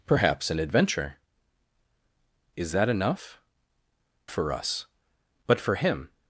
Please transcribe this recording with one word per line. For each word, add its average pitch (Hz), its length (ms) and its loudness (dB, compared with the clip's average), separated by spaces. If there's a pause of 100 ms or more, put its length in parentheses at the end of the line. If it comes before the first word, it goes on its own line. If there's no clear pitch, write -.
"Perhaps 104 420 2
an 80 80 0
adventure." 80 600 0 (1400)
"Is 85 160 -6
that 101 180 2
enough?" 113 500 -2 (880)
"For 76 240 -2
us. - 340 -6 (600)
But 123 140 4
for 98 160 -2
him." 101 340 -2 (180)